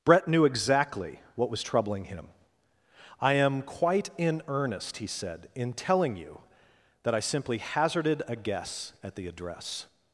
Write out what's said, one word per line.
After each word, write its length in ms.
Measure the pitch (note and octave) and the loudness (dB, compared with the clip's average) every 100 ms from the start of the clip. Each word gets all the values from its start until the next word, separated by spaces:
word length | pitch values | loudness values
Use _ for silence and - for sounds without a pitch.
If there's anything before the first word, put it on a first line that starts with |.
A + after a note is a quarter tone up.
Brett 240 | - F3 F3+ | 8 8 8
knew 180 | E3 | 6
exactly 720 | D3+ B2 G#2+ C#3 C#3+ G#2 E2 - - | 6 4 2 4 2 -4 -8 -10 -14
what 140 | - A#2+ | -2 -2
was 140 | A2+ | -2
troubling 440 | - A#2+ G#2+ G2+ F2+ | 0 0 2 -6 -8
him. 240 | F#2 - _ _ _ _ _ _ _ - - | -12 -14 _ _ _ _ _ _ _ -20 -2
"I 140 | C3 | 2
am 280 | C#3 C#3 C3+ | 4 4 2
quite 480 | C3+ - E3+ G3 G3 - | -6 -2 0 2 -2 -2
in 240 | E3 D#3+ D3+ | -2 -2 -4
earnest," 500 | C#3 C3+ F#2 - - | -2 -2 -4 -8 -8
he 100 | G#2 | -8
said, 420 | - F#2+ E2 - | -6 -8 -8 -12
"in 200 | B2+ B2 | -6 -6
telling 420 | A#2 - F#3 D#3 F#2+ | -6 0 2 2 -2
you 260 | D#2 - - _ _ _ _ _ | -10 -16 -20 _ _ _ _ _
that 100 | A#2 | -2
I 60 | A2 | -2
simply 380 | - D3 C3 A#2 | -2 -4 -2 -4
hazarded 640 | - D3+ E3 F3 D#3 D3+ - | -2 0 2 2 0 0 -2
a 80 | A#2 | -6
guess 580 | G#2 F#2+ E2+ - - - | -4 -4 -6 -12 -14 -12
at 120 | G2 G2+ | -12 -10
the 120 | F2+ | -10
address. 600 | E2+ F2 E2+ - - - _ _ | -8 -10 -10 -12 -12 -14 _ _